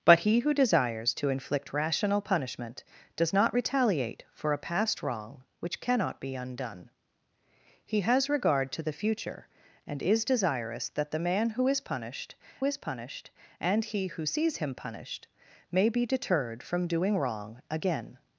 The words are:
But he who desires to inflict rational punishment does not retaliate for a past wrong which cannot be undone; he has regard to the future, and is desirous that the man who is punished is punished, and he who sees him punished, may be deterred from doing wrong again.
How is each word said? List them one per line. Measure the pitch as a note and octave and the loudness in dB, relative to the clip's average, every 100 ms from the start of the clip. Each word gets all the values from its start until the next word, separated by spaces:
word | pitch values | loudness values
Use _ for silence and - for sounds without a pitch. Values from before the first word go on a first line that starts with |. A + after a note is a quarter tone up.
But | - E3+ | 10 8
he | G#3+ A3+ | 8 2
who | C4 | 2
desires | C#4+ B3+ D3+ B2 A2+ A2+ | 2 4 4 2 -2 -4
to | - C#3+ | 0 0
inflict | C3 - C#3+ - | 0 -2 -4 -2
rational | C#3+ D#3 - G3+ G3+ | -2 -2 0 0 0
punishment | - F3 C3 - A#2+ - - - - | 2 0 0 -6 -10 -10 -18 -20 -20
does | - E3 | -2 2
not | G3 A3 | 4 4
retaliate | B3 A#3+ C#4 B3 D#3+ A2+ - - | 2 0 2 2 2 -2 -6 -18
for | - D3+ | -4 -2
a | D3 | -2
past | - F3 A3 - | -2 -2 0 -2
wrong | C#3 A2+ G#2+ B2 - _ | -4 -4 -8 -14 -20 _
which | F3+ - | -8 -4
cannot | - B3 D3 - | 0 0 0 -4
be | C#3 | -6
undone; | C3 B2+ B2 B2 F#2+ F2 _ _ _ _ _ _ _ _ _ | -6 -6 -6 -6 -8 -16 _ _ _ _ _ _ _ _ _
he | _ G#3+ | _ 0
has | F#3 B3+ C4 | 4 2 2
regard | C#4+ F3+ C#3 C3+ | 2 4 2 0
to | - | -4
the | D3+ | -4
future, | C#3+ G#3+ A3 - - - _ _ _ | -2 -2 -2 -4 -8 -16 _ _ _
and | - D3 | -8 -4
is | - A3+ | 2 2
desirous | A3 B3+ F#3 C3 A2+ A#2+ - | 2 2 2 0 -4 -6 -6
that | - D3 | -4 -2
the | D#3+ | -2
man | F3 F#3+ A3+ | 0 0 0
who | A3 B3+ | 0 0
is | C4+ | 0
punished | - C3+ A#2 - - - - - | -2 -6 -4 -10 -12 -16 -20 -4
is | C#4 C#4 | -4 -2
punished, | - B2+ B2 - - _ - _ | -6 -6 -8 -12 -16 _ -20 _
and | F3 G#3+ | 0 0
he | A3 G#3 F#3 | 0 -2 -2
who | - | -4
sees | D#3 - D#4+ - | -4 0 -2 -2
him | D3 | -6
punished, | B2+ A#2+ G#2 - - - _ - - _ | -4 -8 -10 -10 -12 -14 _ -20 -20 _
may | F3+ G#3+ | 2 2
be | A#3+ | 2
deterred | A#3+ - - E3 A#2+ A#2 | 0 -2 2 0 0 -8
from | - F3+ F3 | -4 -2 0
doing | E3 F#3+ G3+ | 2 2 2
wrong | C3 G#2+ G#2 A#2+ _ | 0 -2 -8 -12 _
again. | D#3+ F#3 C#3+ A2+ B2 _ | -2 0 -2 -4 -16 _